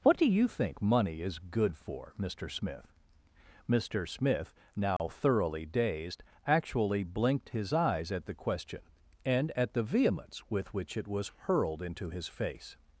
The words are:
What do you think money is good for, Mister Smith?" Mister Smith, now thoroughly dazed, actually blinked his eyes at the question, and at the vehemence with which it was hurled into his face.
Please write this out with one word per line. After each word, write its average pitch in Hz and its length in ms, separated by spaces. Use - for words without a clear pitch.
What 320 140
do 330 80
you 226 220
think - 340
money 101 400
is 87 160
good 90 400
for, - 400
Mister 90 320
Smith?" - 420
Mister 110 400
Smith, 120 440
now 95 320
thoroughly 85 560
dazed, 85 600
actually 110 560
blinked 110 460
his 104 220
eyes 101 400
at 92 140
the 95 80
question, - 480
and 135 280
at 123 220
the 120 100
vehemence 185 680
with 101 240
which 98 240
it 104 100
was 101 240
hurled 90 380
into 87 260
his 85 180
face. - 500